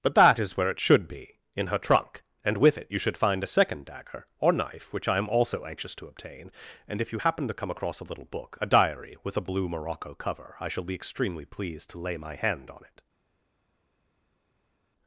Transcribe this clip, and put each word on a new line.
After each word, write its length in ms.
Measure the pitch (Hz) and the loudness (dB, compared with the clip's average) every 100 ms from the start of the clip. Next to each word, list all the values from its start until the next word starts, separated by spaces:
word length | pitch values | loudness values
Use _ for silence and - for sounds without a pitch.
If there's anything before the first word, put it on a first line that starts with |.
But 140 | 143 | 4
that 240 | 208 170 117 | 8 8 8
is 180 | 101 - | 0 0
where 120 | 92 | 0
it 100 | 95 | 0
should 280 | - 139 85 | 6 6 6
be, 280 | - - _ _ | -12 -14 _ _
in 120 | - 95 | -4 -2
her 100 | 101 | -2
trunk, 460 | - 139 - - _ _ | 4 4 2 -18 _ _
and 140 | 107 104 | -2 6
with 200 | 147 - | 6 6
it 100 | - | -6
you 80 | 101 | -2
should 200 | - - | -2 2
find 260 | 104 95 | 2 2
a 100 | 95 | 2
second 320 | - 196 92 | 2 2 0
dagger, 420 | - 71 - - - _ | -10 -14 -12 -14 -14 _
or 120 | 160 | 2
knife, 400 | 160 76 - - | 2 -2 -6 -8
which 140 | 98 - | -4 0
I 100 | 98 | 0
am 120 | 104 | 2
also 340 | 117 120 90 | 2 2 0
anxious 320 | 78 78 - | -6 -10 -10
to 120 | - 78 | -10 -14
obtain, 440 | - 85 67 - - - - - | -14 -14 -14 -16 -18 -20 -20 -8
and 120 | 104 | -4
if 140 | 113 | -4
you 60 | 110 | -4
happen 320 | - - 131 | -6 -6 -6
to 60 | |
come 160 | - 95 | -6 -8
across 280 | 87 90 - | -4 -6 -6
a 60 | |
little 220 | 90 - - | -10 -12 -10
book, 300 | 85 60 - | -10 -10 -10
a 60 | 104 | 4
diary, 500 | 120 87 67 - - | 6 6 0 -14 -8
with 120 | 98 - | -4 -4
a 60 | |
blue 260 | 92 95 90 | -2 -2 -2
morocco 460 | 85 78 82 76 | -4 -6 -6 -10
cover, 400 | 73 101 85 - - | -6 -6 -6 -10 -10
I 80 | 85 | -6
shall 160 | - | -6
be 100 | 90 | -6
extremely 500 | 92 - - 113 82 | -6 -8 -4 -4 -4
pleased 460 | 71 - 95 78 - | -10 -8 -6 -6 -12
to 80 | 85 | -8
lay 180 | 87 85 | -6 -6
my 200 | 78 76 | -8 -4
hand 340 | 110 90 - | -2 -2 -8
on 120 | - | -18
it." 200 | - - _ _ _ _ _ _ _ _ _ _ _ _ _ _ _ _ _ _ _ _ | -20 -20 _ _ _ _ _ _ _ _ _ _ _ _ _ _ _ _ _ _ _ _